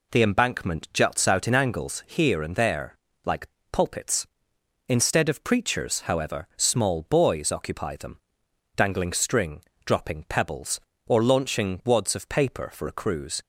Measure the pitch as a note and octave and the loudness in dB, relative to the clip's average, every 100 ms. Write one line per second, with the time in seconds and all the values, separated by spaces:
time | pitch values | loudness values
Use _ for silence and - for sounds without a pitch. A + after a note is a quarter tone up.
0 | _ B2 G#2+ F#2+ B2 A2+ G2+ D#2+ - - | _ 2 4 4 2 0 -4 -4 -6 0
1 | A2+ - - F#2+ A2+ B2+ C3 F#2+ C2+ - | 0 2 2 2 2 0 0 -4 -6 -10
2 | - - D3+ E2+ D#2 F2+ A#2 D2+ B1 _ | -8 0 2 2 -2 0 0 0 -8 _
3 | _ _ - D#2+ - _ _ - E3+ - | _ _ -4 -4 -6 _ _ -2 -2 -2
4 | - - - _ _ _ _ _ - B2 | -4 -6 -6 _ _ _ _ _ -2 2
5 | - E3 D#3 - - B3 - - A#1+ - | 4 4 2 -2 0 0 0 -4 -4 -6
6 | - E2+ D#2 C#2+ - - - C3 G#2 E2 | -2 -2 -2 -8 -10 -2 0 2 0 0
7 | D#2+ D#3 D#3 D#2+ - F2 - - D2 C#2+ | 2 4 4 2 -4 -4 -6 -6 -8 -8
8 | B1 - _ _ _ _ _ - G2+ F#2 | -12 -16 _ _ _ _ _ 0 2 2
9 | F2+ - - B2 E2+ D2 _ _ - G#2+ | -2 -2 0 0 0 -8 _ _ -2 -2
10 | - D#2 - - - C#2 C#2+ - _ _ | -2 -10 -4 -2 -2 -6 -6 -8 _ _
11 | - A#2+ A#2 C3 C3+ - G2 F2+ A#2+ A#2 | 2 4 6 4 2 -2 -2 -2 2 2
12 | F#2+ G2 - - C3+ - - - D2 - | 2 -6 -4 0 0 -2 -10 -8 -8 -4
13 | A2 E2 C2+ - | -4 -4 -6 -10